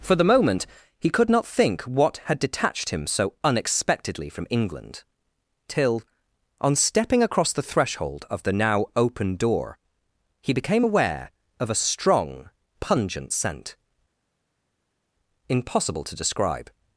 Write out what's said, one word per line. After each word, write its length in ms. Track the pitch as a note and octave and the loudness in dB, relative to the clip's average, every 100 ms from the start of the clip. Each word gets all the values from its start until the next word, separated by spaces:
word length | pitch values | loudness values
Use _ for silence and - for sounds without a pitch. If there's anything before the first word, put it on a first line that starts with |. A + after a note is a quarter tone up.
For 140 | - | 2
the 80 | F3+ | 4
moment 420 | F3 C4 D#3 F#2 - - _ _ | 6 6 4 0 -4 -16 _ _
he 100 | E3 | 0
could 200 | - A3+ | 2 2
not 160 | A#3 | 2
think 380 | - - F#3+ F2+ | 0 2 2 0
what 360 | - B2+ D3+ - | -4 2 2 0
had 140 | - E3+ | -6 -2
detached 500 | - - A3 - - | -2 0 -2 -2 -6
him 180 | E2+ D2 | -4 -4
so 260 | - G2 _ | -2 -2 _
unexpectedly 840 | D#3 A#2 - - - - - E2+ D2 | 0 0 0 -2 0 -2 -4 -8 -10
from 180 | - F2 | -10 -4
England 540 | A#2 G#2 C#2 G#1+ - _ _ _ _ _ _ - | -2 -2 -6 -14 -20 _ _ _ _ _ _ -6
till, 340 | - C3 A#2 _ _ _ _ _ _ | 0 0 0 _ _ _ _ _ _
on 140 | C#3 | 0
stepping 480 | C#3+ - G#3+ A3+ B3 | 2 2 0 2 2
across 300 | A#3 - D#3+ | 2 2 0
the 100 | - | -2
threshold 640 | - - C3 - D2 C#2+ - | -2 0 0 -2 -6 -8 -8
of 120 | G2 | -4
the 100 | G2 | -2
now 340 | G2 A2 G#2 G#2+ - | 0 2 2 0 0
open 400 | A#2+ - G2+ F#2 | 0 0 -4 0
door, 420 | A#2 F#2+ A#1 - _ _ _ _ _ _ | 0 0 -4 -14 _ _ _ _ _ _
he 100 | - | -4
became 320 | B2+ - A3 | -2 0 2
aware 500 | A#3 G3+ G#2+ C#2+ B1+ _ _ _ | 2 2 2 -2 -10 _ _ _
of 100 | A2+ | -4
a 60 | |
strong, 760 | A2 - - F#3+ D#3 D#2 C2 D2+ _ _ _ | -2 -2 0 2 2 0 -10 -18 _ _ _
pungent 540 | - F#2+ F#2+ D2 C2+ | -2 0 0 -6 -6
scent, 440 | - G2+ C#2 - - _ _ _ _ _ _ _ _ _ _ _ _ _ _ _ _ - | -4 -4 -6 -14 -20 _ _ _ _ _ _ _ _ _ _ _ _ _ _ _ _ -2
impossible 540 | B2+ - A3 - D#2 | -2 0 -2 -2 -4
to 100 | C#2+ | -8
describe. 560 | - - - F#2+ C2 B1 _ _ | -6 -4 0 -2 -2 -10 _ _